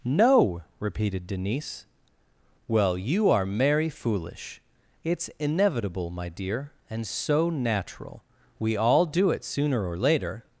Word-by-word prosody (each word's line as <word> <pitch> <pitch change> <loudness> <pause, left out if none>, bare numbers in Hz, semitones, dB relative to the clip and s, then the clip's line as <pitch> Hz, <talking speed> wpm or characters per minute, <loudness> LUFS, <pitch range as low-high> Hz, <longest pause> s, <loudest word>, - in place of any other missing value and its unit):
"No," 135 - +5 0.2
repeated 105 -3 -3
Denise. 100 +10 -4 0.8
"Well! 100 -5 +2
you 160 - +2
are 100 -2 +4
merry 140 +11 +2
foolish. 105 - -5 0.4
It's 170 0 -2
inevitable, 140 - 0
my 90 0 -7
dear, 100 - -5 0.2
and 115 0 -5
so 150 - +1
natural. 115 - -4 0.3
We 110 0 -1
all 115 +10 +5
do 180 +4 +2
it - - -2
sooner 140 -9 0
or 85 -1 -5
later. 135 - 0
115 Hz, 125 wpm, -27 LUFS, 95-150 Hz, 0.8 s, No